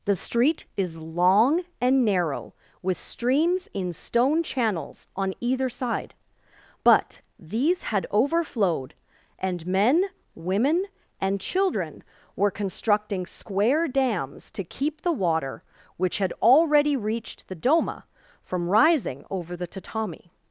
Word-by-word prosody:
The 200 Hz, -, +2 dB
street 240 Hz, -, +4 dB
is 175 Hz, -4 st, -1 dB
long 185 Hz, -, +3 dB, 0.2 s
and 255 Hz, +1 st, +3 dB
narrow, 180 Hz, -9 st, -1 dB, 0.3 s
with 185 Hz, 0 st, -1 dB
streams 320 Hz, +10 st, +2 dB
in 185 Hz, -3 st, -3 dB
stone 260 Hz, -, +2 dB
channels 225 Hz, -, -2 dB
on 195 Hz, -1 st, -2 dB
either 260 Hz, +2 st, 0 dB
side; 245 Hz, -1 st, -2 dB, 0.7 s
but -, -, +4 dB, 0.2 s
these 255 Hz, -, 0 dB
had 205 Hz, -4 st, -1 dB
overflowed, 215 Hz, -, 0 dB, 0.5 s
and 180 Hz, -3 st, -3 dB
men, 215 Hz, -, +3 dB, 0.3 s
women, 225 Hz, -, +1 dB, 0.4 s
and 195 Hz, +1 st, -1 dB
children 380 Hz, -, -1 dB, 0.3 s
were 205 Hz, -1 st, +2 dB
constructing 205 Hz, -1 st, 0 dB
square 230 Hz, -, +2 dB
dams 245 Hz, -, -1 dB
to 195 Hz, -, -5 dB
keep 295 Hz, -, -4 dB
the 350 Hz, -, 0 dB
water, 160 Hz, -, -2 dB, 0.3 s
which 185 Hz, +2 st, -1 dB
had 190 Hz, -3 st, -1 dB
already 295 Hz, +3 st, +5 dB
reached 225 Hz, -1 st, -4 dB
the 185 Hz, -, -7 dB
doma, 290 Hz, -, +1 dB, 0.4 s
from 175 Hz, -1 st, -3 dB
rising 220 Hz, -, +3 dB
over 175 Hz, -2 st, -5 dB
the 180 Hz, 0 st, -5 dB
tatami. 190 Hz, -2 st, -7 dB
210 Hz, 125 wpm, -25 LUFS, 185-270 Hz, 0.7 s, already